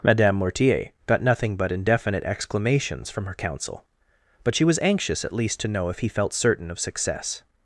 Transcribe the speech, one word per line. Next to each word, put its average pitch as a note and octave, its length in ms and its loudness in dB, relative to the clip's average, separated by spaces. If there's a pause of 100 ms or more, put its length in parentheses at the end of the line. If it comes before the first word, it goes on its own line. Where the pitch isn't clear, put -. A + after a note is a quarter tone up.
Madame G#2+ 320 6
Mortier F#2+ 540 2 (160)
got - 160 2
nothing A#2 340 0
but F#2+ 160 -2
indefinite G2 520 0
exclamations G#2 840 -2
from G2+ 160 -6
her F#2+ 100 -10
counsel, - 480 -8 (600)
but A#2+ 120 0
she - 80 2
was D#3+ 160 4
anxious F#3 440 0
at - 100 -6
least A2 260 -2
to - 80 -4
know G2 220 -2
if F2 100 -6
he A#2+ 80 -2
felt G2+ 260 -2
certain F2 380 0
of E2+ 80 -10
success. - 640 -6 (220)